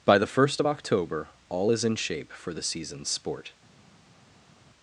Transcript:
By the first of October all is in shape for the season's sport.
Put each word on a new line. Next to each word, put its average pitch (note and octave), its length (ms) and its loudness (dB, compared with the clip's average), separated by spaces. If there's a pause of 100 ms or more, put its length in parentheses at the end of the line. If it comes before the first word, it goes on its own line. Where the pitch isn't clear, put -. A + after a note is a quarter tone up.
By G2+ 140 8
the G2+ 80 4
first C3+ 360 2
of D3 80 2
October E2+ 640 -2 (180)
all F#2+ 240 0
is A2+ 160 2
in A2+ 100 2
shape F2+ 380 -6
for - 200 -10
the D#2 80 -8
season's - 460 -8
sport. - 480 -8 (1300)